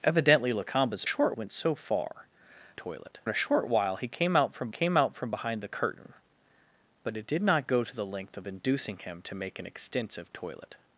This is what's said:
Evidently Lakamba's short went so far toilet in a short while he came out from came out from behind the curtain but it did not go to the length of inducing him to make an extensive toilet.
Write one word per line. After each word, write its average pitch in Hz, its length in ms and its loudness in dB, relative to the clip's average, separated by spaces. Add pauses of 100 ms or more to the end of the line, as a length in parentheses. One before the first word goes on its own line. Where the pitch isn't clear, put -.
Evidently 147 480 6
Lakamba's 110 560 0
short - 280 2
went 107 220 -6
so 160 220 0
far - 520 -4 (480)
toilet - 480 -12
in 113 60 -2
a - 100 0
short - 280 2
while 101 280 2
he 123 120 -6
came 175 280 0
out 139 180 4
from 117 160 -6
came 170 280 0
out 135 180 4
from 120 160 -4
behind 110 320 -2
the 104 60 -8
curtain - 460 -4 (920)
but 110 120 -2
it 107 100 -8
did 165 160 0
not 170 240 2
go 123 180 4
to - 100 -8
the 110 120 -4
length 98 320 -8
of 95 100 -8
inducing 101 500 -2
him 87 240 -10
to - 120 -8
make 95 260 -6
an 90 60 -10
extensive - 680 -8
toilet. - 440 -10 (220)